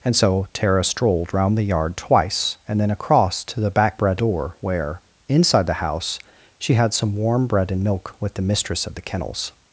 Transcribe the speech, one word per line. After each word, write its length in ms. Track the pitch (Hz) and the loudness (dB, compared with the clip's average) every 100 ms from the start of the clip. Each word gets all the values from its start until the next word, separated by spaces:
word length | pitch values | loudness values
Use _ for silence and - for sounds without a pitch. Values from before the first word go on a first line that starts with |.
And 120 | 123 | 0
so 320 | 117 104 95 95 | 2 2 2 -2
Tara 300 | - 104 95 | -2 2 2
strolled 500 | 90 - 117 87 85 | 0 0 0 0 0
round 240 | 95 95 110 | 0 2 2
the 60 | |
yard 340 | 101 85 80 90 | 2 0 0 -4
twice, 600 | - 123 78 - - - - | 2 2 2 -4 -6 -8 -4
and 120 | 107 | 0
then 120 | 104 | 0
across 520 | 101 - 147 95 - - | -2 2 4 4 -2 -8
to 140 | - | -4
the 120 | 107 | 0
back 260 | 101 107 | 2 2
bread 260 | - 101 95 | 2 0 2
door, 400 | 113 87 71 - | 0 -2 -4 -6
where, 420 | 101 90 73 87 _ _ - | -4 -2 -4 -6 _ _ 0
inside 380 | 143 175 110 82 | 2 4 2 2
the 180 | 80 | -2
house, 340 | 85 78 - - - _ - _ | -2 -4 -6 -10 -14 _ -20 _
she 160 | - | 0
had 200 | 117 113 | 2 2
some 220 | - 110 101 | 0 -2 0
warm 300 | 110 120 127 | 0 0 2
bread 260 | 104 95 | 0 0
and 120 | 95 | 0
milk 320 | 101 95 - - | 0 -2 -6 -8
with 140 | 104 | -6
the 80 | - | -2
Mistress 440 | 95 104 - 85 - | -2 -2 -2 -6 -6
of 80 | |
the 80 | - | -10
Kennels. 520 | - 95 58 - - _ _ | -8 -8 -6 -8 -12 _ _